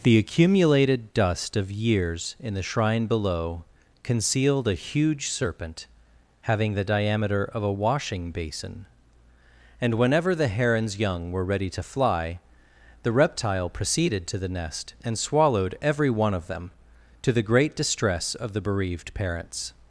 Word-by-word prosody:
The 115 -3 +8
accumulated 135 - +4
dust 90 +5 0
of 100 -3 -1
years 100 -6 -1
in 110 -6 -7
the 95 - -4
shrine 110 +2 +1
below 85 -7 -2 0.4
concealed 130 +3 +2
a 100 - +3
huge 150 - -1
serpent, 80 -1 -5 0.6
having 110 -1 0
the 100 0 -1
diameter 105 0 0
of 115 - -4
a 100 -1 0
washing 100 -4 -2
basin; 80 -2 -9 0.9
and 120 -2 +1
whenever 150 +11 +3
the 160 -4 +1
heron's 110 -2 +1
young 90 -5 -2
were 95 0 -2
ready 100 0 -1
to - - -7
fly, 85 +1 -1 0.6
the - - +1
reptile 100 - +2
proceeded 100 - 0
to 100 - -5
the 95 0 -5
nest 85 -5 -7
and 115 -3 -3
swallowed 125 -8 +2
every 150 -1 +2
one 110 -3 +1
of 90 -2 -5
them, 90 +1 -9 0.5
to - - +2
the 120 -2 +1
great 125 +8 +3
distress 105 - 0
of 125 -5 -8
the 105 - -3
bereaved 95 -3 -4
parents. 80 - -5
105 Hz, 150 wpm, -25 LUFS, 90-125 Hz, 0.9 s, The